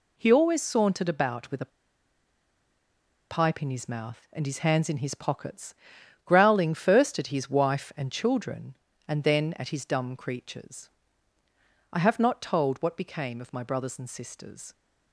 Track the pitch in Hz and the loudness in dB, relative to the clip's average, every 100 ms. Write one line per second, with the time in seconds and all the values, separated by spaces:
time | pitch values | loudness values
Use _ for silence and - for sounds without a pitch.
0 | _ _ 226 254 330 330 - 233 208 185 | _ _ 6 6 6 0 0 2 2 2
1 | 175 151 135 120 - 135 - _ _ _ | -4 0 -2 -2 -8 -10 -10 _ _ _
2 | _ _ _ _ _ _ _ _ _ _ | _ _ _ _ _ _ _ _ _ _
3 | _ _ _ - 160 - 143 127 - 117 | _ _ _ 0 0 0 -6 -6 -8 -8
4 | 113 117 _ - 139 135 160 156 160 147 | -8 -12 _ -6 -6 0 2 2 2 -2
5 | 139 - - 143 - - - _ - - | -4 -4 -4 -4 -8 -12 -20 _ -20 -20
6 | - _ - 175 208 214 160 160 - 214 | -20 _ 4 6 8 6 2 0 6 6
7 | 285 - 139 139 127 139 139 143 - - | 6 -2 -4 -6 0 2 2 0 -6 -8
8 | 127 - 226 262 123 - 120 - _ _ | -6 -2 0 0 -4 -10 -12 -18 _ _
9 | - 147 147 151 156 - 127 147 - 139 | -6 0 2 2 0 -4 -8 -8 -4 -4
10 | 127 127 - 123 - 127 - - - _ | -4 -8 -8 -8 -10 -16 -16 -20 -20 _
11 | _ _ _ _ _ _ _ _ _ 175 | _ _ _ _ _ _ _ _ _ 2
12 | 190 226 233 - - 175 139 131 165 170 | 2 4 0 0 -2 0 0 0 -4 -4
13 | 180 - 131 120 123 127 117 131 127 - | -10 -8 -8 -8 -10 -10 -6 -4 -4 -10
14 | 127 - 120 - 104 101 - _ _ _ | -12 -12 -14 -14 -16 -16 -20 _ _ _
15 | _ | _